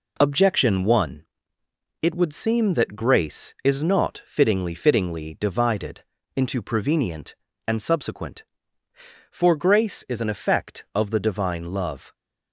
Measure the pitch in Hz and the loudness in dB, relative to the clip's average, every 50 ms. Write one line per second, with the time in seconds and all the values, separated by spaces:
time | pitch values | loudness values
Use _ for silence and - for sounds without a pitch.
0 | _ _ _ _ 143 143 139 - 190 190 - - - 117 98 95 92 104 117 110 | _ _ _ _ 2 2 4 4 2 4 4 2 2 2 2 2 2 4 4 2
1 | 87 71 73 73 - _ _ _ _ _ _ _ _ _ _ _ _ _ _ _ | 2 0 -6 -14 -18 _ _ _ _ _ _ _ _ _ _ _ _ _ _ _
2 | - 165 - 170 175 156 - - - 226 233 240 220 208 170 127 110 - 104 104 | -2 -2 0 0 -2 -2 -2 -4 -2 0 2 2 2 2 2 2 0 0 -2 -2
3 | 110 123 131 104 80 76 - - - - - _ _ 135 135 135 151 170 196 170 | 2 2 4 2 2 0 -4 -6 -6 -6 -10 _ _ 0 0 2 0 2 2 2
4 | 98 - _ - - _ - - 143 113 101 95 90 87 85 - - 151 131 110 | 0 0 _ -10 -20 _ 0 2 2 2 2 0 -2 -4 -6 2 2 2 4 4
5 | 92 87 82 82 78 80 78 _ - 101 87 120 120 120 110 98 85 73 - - | 0 0 -4 -6 -6 -8 -6 _ -4 -2 0 0 0 0 0 -2 -6 -10 -12 -14
6 | _ _ _ _ _ _ _ 131 131 123 - 120 101 - 113 110 98 131 160 165 | _ _ _ _ _ _ _ -4 -4 -2 -2 -6 -4 -2 -4 -2 0 0 0 0
7 | 123 90 80 76 71 - - _ _ _ _ _ _ - 110 110 - - 165 156 | -2 -2 -4 -8 -10 -12 -16 _ _ _ _ _ _ -4 -4 -4 0 -2 -2 -2
8 | - - 101 - 85 71 65 - - _ _ _ _ _ _ _ _ _ _ _ | -2 -10 -8 -8 -10 -10 -10 -14 -18 _ _ _ _ _ _ _ _ _ _ _
9 | - - - - _ _ _ - 175 175 165 147 - 185 202 214 233 208 - - | -20 -20 -20 -20 _ _ _ 2 2 2 2 4 2 2 2 2 2 -2 -6 -8
10 | - - 123 107 117 107 104 - - 202 175 101 - - _ - - _ _ 104 | -6 -6 -4 -2 -2 -2 -4 -2 0 0 0 0 -2 -6 _ -16 -16 _ _ -2
11 | 107 101 107 107 98 110 92 104 98 90 87 85 85 85 92 98 92 80 71 69 | -2 0 -2 0 0 0 -2 0 -2 -2 -2 -4 -6 -6 -4 -4 -4 -4 -6 -8
12 | - - _ _ _ _ _ _ _ _ | -14 -20 _ _ _ _ _ _ _ _